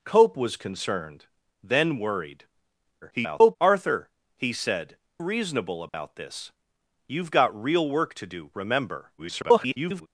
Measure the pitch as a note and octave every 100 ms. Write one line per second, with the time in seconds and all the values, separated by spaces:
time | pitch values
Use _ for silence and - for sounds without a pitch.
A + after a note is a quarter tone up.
0 | - G#3+ A3+ C#3 A#2+ - G2 F#2 - G2
1 | D#2 D2 _ _ _ _ G2 B2+ E3 C3+
2 | G#2 G2+ D2+ C#2+ - _ _ _ _ _
3 | - - A2 D2 A3+ - F3+ G3+ F3+ G#2+
4 | - _ _ _ B2+ A2+ - F#2 D#2 -
5 | _ - E3+ A3+ G3 C3+ F#2 E2+ E2 D#2
6 | D2 - C#2 - - _ _ _ _ _
7 | _ C#3+ E3+ D#3 A#2+ A2 A#2+ E3+ D3+ D3
8 | E3 - G2 F2 D2 G2+ G2 C3 A2 D2+
9 | - _ E2 - - A#3+ B2+ B2+ F3 F#3+
10 | D#3